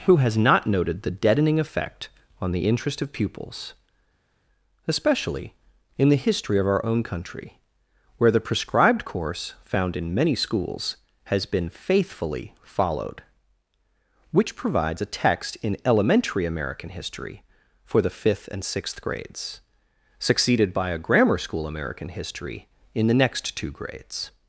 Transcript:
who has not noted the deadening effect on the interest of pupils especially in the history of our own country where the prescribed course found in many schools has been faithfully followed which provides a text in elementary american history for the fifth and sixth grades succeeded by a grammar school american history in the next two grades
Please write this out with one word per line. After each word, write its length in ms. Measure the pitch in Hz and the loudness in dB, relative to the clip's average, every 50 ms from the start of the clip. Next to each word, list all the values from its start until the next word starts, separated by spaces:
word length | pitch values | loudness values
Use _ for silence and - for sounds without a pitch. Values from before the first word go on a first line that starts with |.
| - | 6
who 100 | - 185 | 6 6
has 180 | 151 127 117 110 | 6 6 4 4
not 300 | 110 107 127 160 - - | 4 6 6 4 4 4
noted 380 | - 98 92 85 87 82 92 - | 2 0 2 0 0 -2 -4 -4
the 80 | 92 | -6
deadening 480 | 90 - - 107 107 135 156 156 156 156 | -4 2 4 4 4 6 4 2 2 0
effect 500 | 151 - - - - - - - - - _ _ _ _ _ _ | -2 -2 -4 -6 -6 -6 -10 -14 -16 -16 _ _ _ _ _ _
on 140 | 98 90 87 | -4 -2 0
the 120 | 90 - | 0 2
interest 360 | 104 117 117 - 143 139 - - | 2 2 2 -2 -6 -4 -4 -8
of 80 | - | -8
pupils 640 | - - 107 92 - - - - - - - - - _ _ _ _ _ _ _ _ _ _ _ _ _ _ _ _ _ _ _ _ _ _ | -2 -4 -4 -4 -4 -10 -14 -12 -12 -14 -16 -16 -18 _ _ _ _ _ _ _ _ _ _ _ _ _ _ _ _ _ _ _ _ _ _
especially 680 | - 156 - - 294 294 - - - 73 67 - 107 _ _ _ _ _ _ _ _ _ | -6 -6 0 0 0 0 0 -2 -6 -6 -6 -8 -12 _ _ _ _ _ _ _ _ _
in 120 | - 135 143 | 2 4 4
the 140 | 143 135 | 4 4
history 360 | - 120 - - - - 104 98 | 2 0 -2 -2 -2 0 0 2
of 80 | 95 | 2
our 180 | 98 98 98 - | 2 2 0 0
own 200 | 113 113 117 113 | 0 0 -2 -2
country 560 | - 101 87 87 - - - - - _ _ _ _ _ _ _ _ _ _ _ _ _ | -2 -6 -8 -8 -8 -12 -12 -14 -14 _ _ _ _ _ _ _ _ _ _ _ _ _
where 160 | _ 120 117 | _ 4 6
the 80 | 104 113 | 6 4
prescribed 640 | - - 113 - - - - 120 147 214 247 220 - | 2 0 -2 -2 -2 0 4 4 6 6 4 2 -4
course 500 | - - 90 82 76 - - - - - - | -8 -8 -6 -4 -4 -6 -6 -10 -12 -14 -18
found 320 | - - - 101 92 90 87 | -8 -4 -2 0 0 0 -2
in 200 | 90 85 82 87 | -4 -4 -2 0
many 200 | 107 151 175 127 | 0 0 0 0
schools 640 | - - - 113 98 85 - - - - - - _ _ _ _ _ _ | -2 -2 -2 -2 -2 -2 -4 -6 -8 -8 -10 -10 _ _ _ _ _ _
has 200 | - 98 101 - | -2 -2 -2 0
been 240 | - - 92 87 82 | 0 -2 -2 -2 -2
faithfully 840 | - - - - 185 202 180 - - - - 78 73 64 57 - _ _ _ | -8 -10 -2 2 2 2 2 0 -4 -6 -6 -4 -4 -6 -8 -12 _ _ _
followed 580 | - - - 95 87 78 65 50 50 - - - _ _ _ _ _ _ _ _ _ _ _ _ _ _ _ _ _ _ _ _ _ | -8 -2 0 0 0 0 -4 -4 -8 -10 -14 -20 _ _ _ _ _ _ _ _ _ _ _ _ _ _ _ _ _ _ _ _ _
which 240 | - 170 226 - - | 2 2 2 2 -4
provides 440 | - - 233 147 95 78 80 80 - | -6 -6 0 0 2 2 0 -2 -4
a 120 | - - | -6 -6
text 440 | - - - - 87 - - - - - | -6 2 2 2 2 2 -4 -12 -10 -6
in 140 | - 107 98 - _ | -4 -4 -4 0 _
elementary 600 | 127 117 107 98 117 190 247 - - - 101 87 | 4 4 4 4 4 4 2 2 0 -2 -2 -2
american 440 | 82 82 78 71 65 - - - - | -2 -2 -4 -4 -6 -6 -10 -12 -12
history 560 | 85 85 78 - - - - - - - _ _ _ _ _ _ _ _ _ | -12 -10 -12 -10 -10 -10 -12 -12 -12 -16 _ _ _ _ _ _ _ _ _
for 160 | _ - 117 | _ 2 2
the 100 | 92 90 | 2 2
fifth 380 | - - - 107 101 - - - | -4 0 0 0 0 0 -6 -10
and 140 | - 98 - | -10 -8 -8
sixth 360 | - - 98 - - - - | -6 -6 -6 -6 -6 -12 -8
grades 600 | - - 64 57 - - - - - - - - _ _ _ _ _ _ _ _ _ _ _ _ | -8 -8 -8 -8 -10 -14 -14 -14 -14 -14 -14 -16 _ _ _ _ _ _ _ _ _ _ _ _
succeeded 540 | - - 127 - - - 123 113 107 95 | 0 0 2 2 4 2 4 4 2 2
by 180 | 90 95 92 90 | 2 -4 -2 -2
a 80 | 85 80 | -4 -6
grammar 400 | 82 - 117 208 254 220 110 82 | -2 2 4 4 4 4 2 -2
school 260 | - - - 80 78 | -4 -6 -6 -6 -6
american 440 | 76 76 78 73 58 - - 80 85 | -6 -6 -6 -6 -8 -8 -8 -10 -10
history 580 | - 104 - - - - 87 71 55 - - _ _ _ _ _ | -10 -10 -10 -10 -10 -10 -10 -10 -10 -12 -16 _ _ _ _ _
in 140 | _ 113 110 | _ 0 2
the 80 | 113 117 | 4 4
next 400 | 131 135 120 - - - - - | 4 4 2 0 -6 -8 -8 -8
two 160 | - - 76 | -6 -8 -8
grades 600 | 69 - - - - - - _ - - - - _ _ _ | -8 -8 -12 -12 -12 -14 -18 _ -12 -12 -12 -14 _ _ _